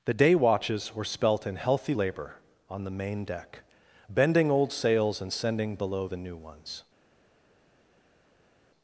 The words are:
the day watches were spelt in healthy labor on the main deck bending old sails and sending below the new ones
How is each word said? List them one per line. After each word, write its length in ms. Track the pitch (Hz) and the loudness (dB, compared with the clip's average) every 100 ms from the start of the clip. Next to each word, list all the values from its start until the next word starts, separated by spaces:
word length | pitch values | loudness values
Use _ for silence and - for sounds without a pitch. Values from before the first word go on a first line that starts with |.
the 80 | - | -2
day 220 | 107 147 | 4 6
watches 600 | 175 120 104 - 107 - | 6 6 4 0 -4 -4
were 80 | 110 | -8
spelt 420 | 104 - 113 107 | -8 0 2 2
in 120 | 110 92 | -2 -4
healthy 360 | 123 135 - | 0 0 0
labor 460 | 123 95 90 71 - _ _ _ | -2 -2 -4 -12 -16 _ _ _
on 160 | 98 | -10
the 60 | 95 | -8
main 340 | 95 98 104 | -6 -6 -6
deck 380 | 98 87 - - _ _ _ _ - | -6 -8 -12 -20 _ _ _ _ -4
bending 420 | 104 143 165 151 | 2 4 4 4
old 220 | 139 139 | 2 0
sails 480 | - 117 113 107 98 | 0 2 4 2 -2
and 120 | 92 | -8
sending 420 | - 117 110 107 | -4 -2 -2 -4
below 340 | 101 98 95 95 | -4 -4 -4 -4
the 100 | 90 | -6
new 180 | 90 | -8
ones 500 | 82 80 76 82 - _ _ _ _ _ _ _ _ _ _ _ _ _ _ _ _ _ _ _ _ | -12 -14 -18 -16 -16 _ _ _ _ _ _ _ _ _ _ _ _ _ _ _ _ _ _ _ _